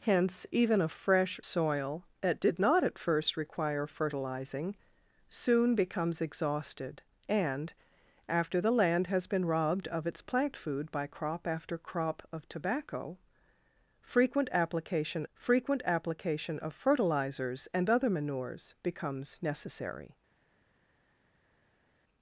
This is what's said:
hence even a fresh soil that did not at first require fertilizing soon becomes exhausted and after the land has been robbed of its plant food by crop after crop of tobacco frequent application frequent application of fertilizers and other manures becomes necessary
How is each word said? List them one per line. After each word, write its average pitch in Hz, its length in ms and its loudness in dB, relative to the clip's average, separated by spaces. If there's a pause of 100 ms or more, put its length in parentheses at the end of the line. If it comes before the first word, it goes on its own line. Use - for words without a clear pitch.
hence 185 500 2
even 220 300 4
a 160 60 2
fresh 185 540 2
soil 151 600 -2 (160)
that 180 180 2
did 170 220 2
not 285 240 4
at - 140 -2
first 156 400 0
require 147 480 -2
fertilizing 139 880 -4 (540)
soon 240 440 4
becomes 180 460 0
exhausted 147 840 -4 (280)
and 156 420 0 (560)
after 170 320 0
the 214 120 2
land 180 340 4
has 185 200 0
been 185 200 0
robbed 165 420 0
of 165 180 -4
its 170 140 -4
plant 269 340 -2
food 151 380 -6
by 143 140 -2
crop 160 420 -6
after 165 300 -4
crop - 520 -4
of 160 180 -10
tobacco 180 680 -6 (840)
frequent 254 500 2
application 165 720 0 (100)
frequent 254 500 2
application 165 720 -2
of 156 160 -6
fertilizers 139 1000 0
and 180 160 2
other 247 180 4
manures 143 760 -2
becomes 139 600 -4
necessary 92 760 -4 (2000)